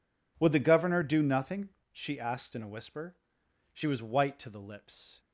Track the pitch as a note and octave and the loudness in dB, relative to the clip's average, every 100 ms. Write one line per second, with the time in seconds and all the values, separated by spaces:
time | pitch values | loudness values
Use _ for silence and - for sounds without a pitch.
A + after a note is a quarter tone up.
0 | _ _ _ _ E3 D3+ B2+ D#3+ F3+ F3 | _ _ _ _ 4 6 6 6 6 0
1 | D3 D#3 D3 C3 C3 G3+ G3 _ _ - | 2 2 2 0 -2 -8 -10 _ _ -12
2 | - C#3 A#2+ B2 - A#2+ G#2+ G#2+ - D3+ | -8 -6 -4 -6 -8 -12 -10 -12 -12 -12
3 | E3+ _ _ _ _ _ _ - D#3 C3 | -12 _ _ _ _ _ _ -4 -2 -2
4 | A2 B2+ C#3+ - B2 G#2 G2+ G#2 - - | 0 2 2 -2 -16 -14 -14 -16 -16 -20
5 | - - _ | -20 -20 _